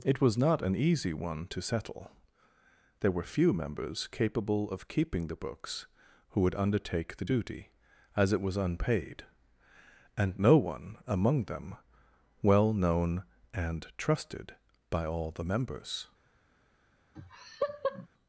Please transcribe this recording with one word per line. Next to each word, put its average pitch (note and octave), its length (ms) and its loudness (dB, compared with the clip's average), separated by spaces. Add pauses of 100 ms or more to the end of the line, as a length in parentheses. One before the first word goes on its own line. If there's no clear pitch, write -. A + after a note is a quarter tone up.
It C3+ 160 2
was A2+ 180 4
not D3 260 2
an F#2+ 120 2
easy C3+ 380 2
one E2 340 -6
to - 140 -6
settle. - 500 -6 (880)
There G2+ 100 4
were F2 120 -2
few D#3 300 2
members D2 540 -6
capable G#2 640 -2
of - 160 -8
keeping F#2 400 -2
the D#2+ 80 -6
books - 500 -10 (440)
who G#2 120 2
would F#2 140 4
undertake G2 640 -2
the F#2+ 80 -6
duty, - 500 -4 (440)
as G2+ 160 4
it F#2+ 100 2
was F#2+ 160 -2
unpaid, F2 680 -2 (920)
and G2 220 0
no A#2 200 8
one F2 400 -2 (100)
among G#2+ 380 2
them D#2 300 -10 (680)
well G#2 300 6
known E2+ 500 2 (280)
and E2 360 -4 (100)
trusted - 580 -4 (360)
by E2 140 0
all D#2+ 260 -2
the E2+ 140 -6
members. F#2+ 640 -4 (2250)